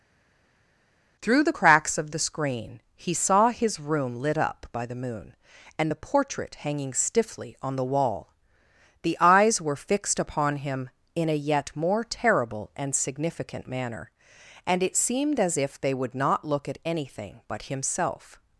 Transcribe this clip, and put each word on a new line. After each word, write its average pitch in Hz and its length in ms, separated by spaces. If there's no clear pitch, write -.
Through 269 240
the 330 80
cracks 160 480
of 151 140
the 160 80
screen 120 640
he - 200
saw 196 360
his 226 300
room 143 400
lit 147 180
up - 360
by 120 120
the 120 120
moon, 113 380
and 156 100
the 151 80
portrait - 600
hanging 143 400
stiffly 120 640
on 135 140
the 131 100
wall. 127 480
The 165 180
eyes 196 400
were 147 140
fixed - 440
upon 147 380
him 135 320
in 165 140
a 156 80
yet 147 380
more 185 280
terrible 120 720
and 139 200
significant 143 720
manner, 120 440
and 180 160
it 185 160
seemed 277 420
as 180 160
if 139 240
they 135 140
would 127 220
not 143 300
look 143 220
at 147 180
anything 131 640
but 107 140
himself. - 800